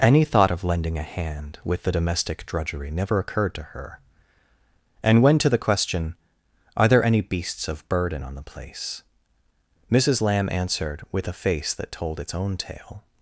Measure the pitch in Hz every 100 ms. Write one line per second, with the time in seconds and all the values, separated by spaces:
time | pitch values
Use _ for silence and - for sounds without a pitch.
0 | 113 147 156 110 95 87 90 87 80 80
1 | 76 - 80 76 73 - - 87 - 85
2 | 85 85 - 78 - 80 78 - 71 80
3 | 98 104 - - 98 - 76 123 139 -
4 | _ _ _ _ _ _ _ _ _ _
5 | 113 113 131 156 143 120 - 101 - 87
6 | 82 - _ _ _ _ _ - 110 123
7 | 117 113 98 90 - - - 76 _ 90
8 | 90 76 65 67 71 - - - - -
9 | _ _ _ _ _ _ _ _ _ 120
10 | 139 123 107 101 98 92 90 - 78 76
11 | - 98 90 - 98 80 - - - -
12 | 82 80 - 85 98 92 - - - 104
13 | _ _